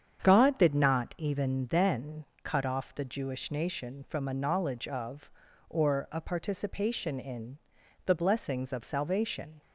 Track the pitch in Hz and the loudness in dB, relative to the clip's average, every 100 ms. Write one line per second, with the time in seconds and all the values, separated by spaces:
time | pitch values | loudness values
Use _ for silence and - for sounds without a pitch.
0 | _ _ - 202 269 277 165 143 139 131 | _ _ 6 8 8 6 4 6 4 2
1 | 120 - 151 143 131 131 123 165 196 120 | -2 -4 -2 0 0 0 0 2 2 0
2 | 147 151 - _ - 143 131 131 - - | -4 -10 -12 _ -2 -2 0 -2 -4 -8
3 | 131 - 135 131 - 147 175 - 123 139 | -6 -4 -4 -6 -4 -2 -2 -4 -8 -12
4 | - 151 135 135 139 185 165 120 - 135 | -6 -4 -2 -2 0 0 0 -4 -6 -6
5 | 117 143 - - - - _ 165 151 139 | -6 -10 -16 -20 -20 -20 _ 0 2 2
6 | - 160 - 175 - 196 202 - 208 233 | -2 -8 -4 -4 -4 -4 -6 -2 -2 -2
7 | 160 135 135 120 113 139 _ _ _ _ | -4 -6 -6 -8 -8 -14 _ _ _ _
8 | - 170 175 226 - 127 131 127 - 139 | 0 2 2 2 0 -4 -4 -6 -4 -4
9 | 147 190 220 - 151 156 _ | 0 -2 -2 -6 -10 -16 _